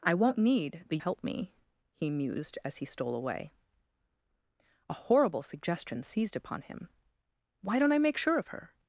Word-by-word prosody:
"I 170 -1 +5
won't 235 +5 +4
need 180 - +2
the 155 - 0
help 175 +8 -3
me," 250 -6 -5 0.4
he 155 -3 -3
mused 145 +1 -4
as 135 +1 -6
he - - -6
stole 125 -3 -4
away. 125 +2 -5 1.4
A - - -5
horrible 250 - +4
suggestion 145 -6 -5
seized 220 +7 -2
upon - - -7
him. - - -14 0.7
"Why 210 +6 +1
don't 290 +1 +6
I 295 - +5
make 300 0 +4
sure 320 +1 +3
of - - -4
her?" - - -13
180 Hz, 170 wpm, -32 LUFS, -, 1.4 s, don't